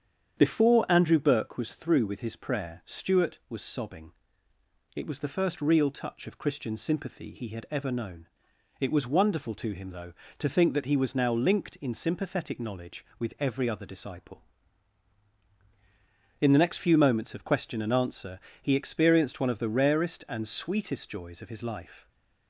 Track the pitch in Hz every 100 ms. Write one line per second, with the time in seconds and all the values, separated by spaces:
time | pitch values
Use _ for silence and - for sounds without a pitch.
0 | _ _ _ _ 135 - 226 240 - 175
1 | 160 160 147 117 - - 113 - - 156
2 | 101 101 113 - - 113 85 85 - -
3 | - 185 180 - _ 113 - - 110 82
4 | 78 _ _ _ _ _ _ _ _ -
5 | 156 139 143 - 190 - 147 165 147 -
6 | 147 - - - 147 - 113 110 - 156
7 | 127 - 92 90 120 110 - 147 135 123
8 | 104 85 82 _ _ _ _ _ 131 147
9 | 120 156 208 156 - 107 117 92 95 90
10 | 87 - - - 143 - 175 135 131 143
11 | 131 135 123 117 139 208 - - 135 110
12 | 160 170 190 180 156 120 117 95 87 -
13 | _ _ 113 - 139 117 123 104 101 95
14 | 104 90 - - _ _ _ _ _ _
15 | _ _ _ _ _ _ _ _ _ _
16 | _ _ _ _ 147 139 170 - 175 160
17 | 143 110 110 - - 139 - 113 107 127
18 | 127 - 92 87 - - - 139 - -
19 | 165 165 139 - 131 110 113 117 139 151
20 | 170 - - 120 110 - - 208 - 123
21 | - 95 87 87 101 110 117 101 - -
22 | _ _ _ _